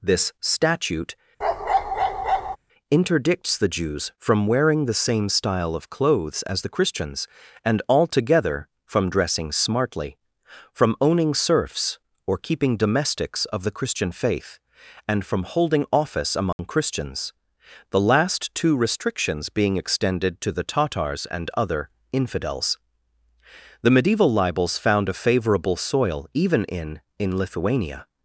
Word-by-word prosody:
This - - +2
"statute" - - 0 1.7
interdicts 170 +2 +2
the 100 - +2
Jews 80 -4 -4
from 105 -3 +2
wearing 150 +6 +4
the 115 - -1
same 110 -4 +1
style 90 -5 0
of - - -11
clothes 75 -3 +1
as 95 0 -3
the - - -6
Christians 90 - -2 0.3
and 110 -2 +1
altogether 140 - +3 0.2
from 95 -4 0
dressing 80 -2 0
smartly, 110 - 0 0.6
from 115 - +3
owning 155 0 +4
serfs - - +1 0.3
or - - 0
keeping 140 -8 -1
domestics 110 +7 0
of - - -6
the - - -1
Christian 90 - -2
faith, - - -3 0.5
and 100 -2 -1
from 95 -4 -2
holding 160 - +1
office 150 -1 +1
among 90 -2 -3
Christians, 80 - -3 0.6
the 95 - +3
last 140 - +3
two 160 -3 +2
restrictions 115 - -1
being 100 -2 +1
extended 95 0 -1
to - - -2
the - - -4
Tatars 125 - -2
and 85 -2 -6
other - - -2 0.2
"infidels." 130 -4 -1 1.0
The 120 - +5
medieval 175 - +5
libels 90 -4 +1
found 105 -3 +2
a - - -3
favorable 110 -5 +2
soil 95 - -1
even 155 - +2
in 80 -3 -8 0.2
in 95 -3 -2
Lithuania. 95 - -2
105 Hz, 125 wpm, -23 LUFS, 90-145 Hz, 1.7 s, The